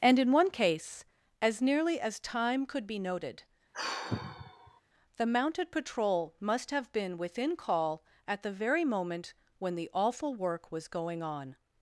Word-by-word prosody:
And 250 +1 +10
in 260 -1 +6
one 335 +7 +8
case, 170 - +1 0.4
as 225 0 +4
nearly 300 +4 +4
as 220 -4 -3
time 245 +3 0
could 275 -5 -5
be 215 0 -5
noted, 180 -2 -5 1.7
the 230 - +1
mounted 310 +10 +2
patrol 195 - 0
must 215 +4 0
have 285 -4 -1
been 195 -5 -2
within 240 - -1
call 160 - 0 0.2
at 205 0 -2
the 210 - -3
very 240 - +2
moment 180 - -2 0.2
when 185 -2 -3
the 165 -1 -5
awful 245 - +1
work 175 -5 -3
was 160 -1 -7
going 170 -1 -4
on. 145 -4 -6
215 Hz, 150 wpm, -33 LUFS, 175-260 Hz, 1.7 s, And